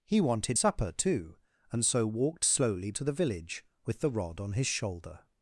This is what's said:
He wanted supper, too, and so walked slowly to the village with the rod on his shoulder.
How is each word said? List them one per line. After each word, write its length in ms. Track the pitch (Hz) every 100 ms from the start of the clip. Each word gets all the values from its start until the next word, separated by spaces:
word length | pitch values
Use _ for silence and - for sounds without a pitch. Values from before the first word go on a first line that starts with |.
He 160 | _ 214
wanted 380 | 151 113 -
supper, 380 | 120 208 - 98
too, 460 | - 190 139 80 - _ _ _
and 140 | 117
so 220 | 117 127 110
walked 380 | 110 139 160
slowly 460 | - - 123 92 101
to 120 | 104
the 80 | 143
village 540 | 143 160 92 82 - _ _ -
with 140 | -
the 100 | 156
rod 300 | 113 85 82
on 120 | 101
his 120 | 101 131
shoulder. 580 | - 107 87 82 78 _ _